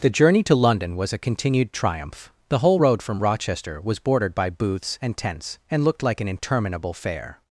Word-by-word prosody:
The 135 - +5
journey 165 +10 +6
to 155 - +6
London 110 -9 +2
was 95 +3 -3
a 110 - -4
continued 130 -1 0
triumph. - - -5 0.2
The - - +2
whole 180 +3 +5
road 130 - +4
from 105 -3 -6
Rochester 90 -7 -2
was 110 0 -3
bordered 125 -9 +1
by 95 +1 -1
booths 95 +1 -4
and 120 -6 -5
tents, 90 -5 -7
and 155 -2 +1
looked 155 -3 +1
like 120 -3 0
an 105 - -3
interminable 95 -3 -3
fair. - - -8
110 Hz, 200 wpm, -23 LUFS, 95-135 Hz, 0.2 s, journey